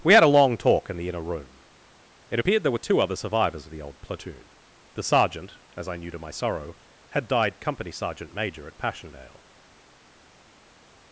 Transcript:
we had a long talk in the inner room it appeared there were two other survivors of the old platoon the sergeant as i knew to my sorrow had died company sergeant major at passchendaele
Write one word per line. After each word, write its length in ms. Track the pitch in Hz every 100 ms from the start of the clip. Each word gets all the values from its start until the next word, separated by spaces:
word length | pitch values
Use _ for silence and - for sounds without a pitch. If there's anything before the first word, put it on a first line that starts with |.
we 120 | 160
had 80 | 214
a 140 | 156 143
long 200 | 139 117
talk 320 | 131 107 -
in 80 | 90
the 100 | 87
inner 140 | 87
room 420 | 82 82 71 - - - - - - - -
it 80 | 117
appeared 260 | 175 214
there 80 | 156
were 160 | 120 -
two 140 | 180
other 160 | 92 92
survivors 500 | 95 113 92 76 73
of 60 |
the 100 | 78
old 180 | 71 73
platoon 500 | - 92 87 65 - - _ _ -
the 80 | -
sergeant 520 | - 143 101 82 90 - - -
as 120 | 90
i 80 | 87
knew 160 | 87
to 80 | 85
my 100 | 80
sorrow 460 | - 117 87 80 - - - -
had 160 | 147 113
died 340 | 123 107 -
company 300 | - 139 90
sergeant 420 | - 92 82 78
major 360 | 92 107 78 73
at 100 | -
passchendaele 680 | 123 - 80 69 64 - - - - - _ - - - - - - - - - - - -